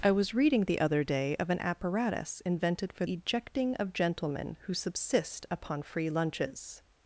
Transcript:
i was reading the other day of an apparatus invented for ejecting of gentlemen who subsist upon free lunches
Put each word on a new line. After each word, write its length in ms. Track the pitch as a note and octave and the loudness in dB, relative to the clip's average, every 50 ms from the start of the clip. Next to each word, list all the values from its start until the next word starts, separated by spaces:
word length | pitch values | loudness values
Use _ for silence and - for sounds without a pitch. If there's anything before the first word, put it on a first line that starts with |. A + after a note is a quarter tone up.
| - | 6
i 80 | G3+ | 6
was 220 | G3 G3+ G3+ - A3 | 4 4 2 2 2
reading 320 | A#3 C#4+ D4+ C#4 A3+ G3 | 4 4 6 6 4 4
the 140 | - F3 - | 2 2 2
other 240 | - D3+ D#3 D3 D3+ | 2 4 4 2 2
day 320 | - C#3+ C3+ C#3 C#3 D3 | 2 0 0 0 0 0
of 160 | - E3+ E3 | -2 0 0
an 80 | F3+ - | 0 0
apparatus 800 | - F3 F3 - - F3 F3+ A3 A#3+ A3+ - - - - - - - | 0 -2 -2 -2 -2 -2 0 0 0 0 -2 -2 -4 -6 -10 -6 -2
invented 480 | F3+ F3+ E3+ F3 E3+ F3 - G3 F#3 - | -2 0 2 2 0 0 0 -4 -8 -4
for 100 | - F3+ E3 | -4 -2 -2
ejecting 600 | F#3 E3+ - - - A#3+ - - - C4+ B3+ B3+ B3+ | -2 -4 -2 -2 -2 -2 -4 -4 -2 -2 0 0 0
of 160 | - G3+ F#3+ - | -2 -2 -4 0
gentlemen 640 | - F3 E3+ E3+ - E3+ D3 C#3+ - - E3+ E3 - | 2 2 2 2 0 -2 -4 -2 -4 -6 -8 -8 -10
who 140 | - - F3+ | -6 -6 -6
subsist 720 | - - F3+ - - - - - G#3+ D#3 - - - - - | -4 -4 -4 -6 -6 -2 2 2 2 2 0 -12 -14 -8 -8
upon 320 | F3+ - - - D#3 C#3+ | -8 -8 -4 -6 -6 -6
free 260 | C#3+ - - E3+ D#3+ | -6 -6 -4 -2 -2
lunches 760 | D#3+ D#3 E3 E3 D#3+ - - D3 C3 - - - - - - _ _ _ _ _ | 0 0 0 0 0 0 -2 -4 -4 -4 -12 -14 -14 -16 -18 _ _ _ _ _